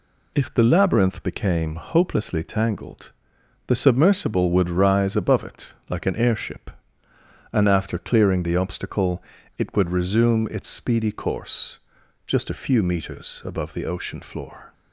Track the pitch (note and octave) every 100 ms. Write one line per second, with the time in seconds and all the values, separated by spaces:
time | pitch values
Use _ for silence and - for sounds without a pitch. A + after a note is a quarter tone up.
0 | _ _ _ - - - A#2 E3 G3 C3+
1 | F#2 - F#2 - G2+ E2+ D#2+ D#2 - E3
2 | F3+ A2 - E2 - A2 A2+ G#2 A#1 -
3 | - _ _ _ _ _ - B2+ C#3 B2
4 | E3+ G3 B2+ F#2 F2+ F2+ F2+ F2 G2 G2
5 | G2 G#2 F#2 B2+ - - - - _ F2
6 | F#2+ - A#2+ A2+ - - - - _ _
7 | _ _ _ _ _ A2+ G2+ G2 - -
8 | - A2+ G2+ F#2 E2+ F2 F#2+ - - -
9 | F#2 F2 - - _ - - - F2 F2+
10 | F2+ A2 A#2+ A2+ A2 G#2 - - - A2+
11 | A2 - F#2 B1 - - - - _ _
12 | _ _ - B2+ - E2+ - B2 F2+ F2
13 | - C#2+ - - - E2+ D#2 F2+ D#2+ F2+
14 | - D2+ - D#2+ C#2 - - _ _